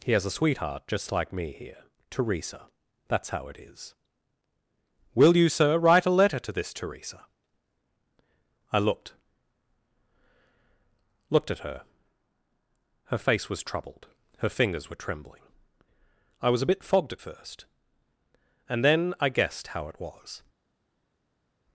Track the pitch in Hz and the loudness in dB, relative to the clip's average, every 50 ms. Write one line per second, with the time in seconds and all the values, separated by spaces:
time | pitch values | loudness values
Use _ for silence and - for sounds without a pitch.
0 | - - 113 101 92 98 - - 156 160 131 - - 73 69 67 _ - 107 101 | 0 2 0 0 0 -2 -2 0 0 0 0 0 -4 -6 -6 -8 _ -6 -6 -4
1 | - - 104 90 82 - - 92 85 76 - - 76 - - - - _ _ _ | -4 -2 -2 -2 -2 -2 -4 -6 -6 -6 -8 -12 -16 -16 -16 -20 -20 _ _ _
2 | _ _ - - 123 113 98 80 - - - - - _ _ _ _ _ _ _ | _ _ -4 -4 -2 0 -2 -2 -4 -10 -14 -14 -20 _ _ _ _ _ _ _
3 | _ _ - - - - - 78 65 69 73 - - - - - - - _ _ | _ _ -2 -2 -2 -4 -8 -8 -8 -10 -14 -16 -18 -20 -20 -20 -20 -20 _ _
4 | _ _ _ _ _ _ _ _ _ _ _ _ _ _ _ _ _ _ _ _ | _ _ _ _ _ _ _ _ _ _ _ _ _ _ _ _ _ _ _ _
5 | _ _ _ 113 139 165 175 175 170 160 - - 156 147 156 170 165 165 170 180 | _ _ _ 6 8 8 8 6 6 4 4 4 4 4 4 4 6 6 6 6
6 | - 185 180 185 196 202 - 123 - - 95 87 85 - - - - 82 67 - | 6 4 4 4 4 4 2 -2 -6 -4 -4 -4 -4 -4 -8 -10 -10 -10 -10 -12
7 | - - - - - _ _ _ _ _ _ _ _ _ _ _ _ _ _ _ | -14 -16 -18 -18 -20 _ _ _ _ _ _ _ _ _ _ _ _ _ _ _
8 | _ _ _ _ _ _ _ _ _ _ _ _ _ _ - 104 101 107 95 _ | _ _ _ _ _ _ _ _ _ _ _ _ _ _ 0 2 2 2 0 _
9 | _ - - _ _ _ _ _ _ _ _ _ _ _ _ _ _ _ _ _ | _ -20 -20 _ _ _ _ _ _ _ _ _ _ _ _ _ _ _ _ _
10 | _ _ _ _ _ _ _ _ _ _ _ _ _ _ _ _ _ _ _ _ | _ _ _ _ _ _ _ _ _ _ _ _ _ _ _ _ _ _ _ _
11 | _ _ _ _ _ _ - 151 - - 104 - - 76 71 - - _ _ _ | _ _ _ _ _ _ 0 0 0 0 -8 -8 -8 -10 -10 -12 -16 _ _ _
12 | _ _ _ _ _ _ _ _ _ _ _ _ _ _ _ _ _ _ _ _ | _ _ _ _ _ _ _ _ _ _ _ _ _ _ _ _ _ _ _ _
13 | _ _ 127 113 - - 120 101 - - 101 - - - - 87 - - - - | _ _ -6 -2 0 0 0 0 -2 -6 -8 -8 -8 -8 -8 -8 -8 -10 -18 -18
14 | - - _ _ _ _ _ _ - 107 - - 127 104 87 76 73 - - - | -20 -20 _ _ _ _ _ _ -4 -4 0 0 -2 0 0 -6 -8 -12 -16 -12
15 | - - 87 76 73 - - - - _ _ _ _ _ _ _ _ _ _ _ | -8 -10 -10 -10 -12 -18 -20 -20 -20 _ _ _ _ _ _ _ _ _ _ _
16 | _ _ _ _ _ _ _ _ - 123 123 117 139 139 185 - - - - 196 | _ _ _ _ _ _ _ _ 0 0 0 2 2 0 0 -2 0 2 2 2
17 | 160 - - - - - 78 - - - - - - _ _ _ _ _ _ _ | 2 0 -12 -12 -12 -14 -14 -14 -16 -18 -18 -20 -20 _ _ _ _ _ _ _
18 | _ _ _ _ _ _ _ _ _ _ _ _ _ - 127 117 120 143 156 165 | _ _ _ _ _ _ _ _ _ _ _ _ _ -6 -2 2 4 4 4 4
19 | 170 180 180 - 143 139 127 123 98 80 - - - - - 87 76 76 - - | 0 -2 -2 -2 -2 0 2 0 0 0 -2 -12 -14 -10 -8 -8 -8 -8 -10 -12
20 | 90 78 - - - - - - _ _ _ _ _ _ _ _ _ _ _ _ | -12 -12 -12 -16 -20 -20 -20 -20 _ _ _ _ _ _ _ _ _ _ _ _
21 | _ _ _ _ _ _ _ _ _ _ _ _ _ _ | _ _ _ _ _ _ _ _ _ _ _ _ _ _